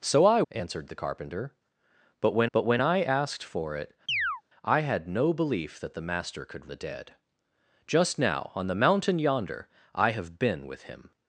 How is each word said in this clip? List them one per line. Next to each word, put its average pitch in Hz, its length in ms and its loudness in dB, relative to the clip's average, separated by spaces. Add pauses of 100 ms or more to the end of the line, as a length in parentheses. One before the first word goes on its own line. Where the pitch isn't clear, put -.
"So 147 220 4
I," 220 160 6 (100)
answered 85 380 -6
the - 60 -12
carpenter; 78 600 -6 (640)
"but 104 160 4
when 117 160 4
but 110 160 2
when 120 160 4
I 175 220 2
asked 135 400 -2
for 78 320 -4
it, 73 200 -8 (680)
I 139 200 2
had 95 260 -2
no 127 240 0
belief 139 480 -4
that - 140 -10
the 82 120 -8
Master 87 380 -6
could 69 260 -14
the 69 100 -12
dead. 65 380 -12 (720)
Just 170 320 2
now, 92 380 0
on 95 100 -2
the 92 100 -2
mountain 180 440 4
yonder, 135 500 -2 (240)
I 110 200 4
have 85 260 -8
been 85 260 0
with 65 240 -14
Him. - 220 -16 (180)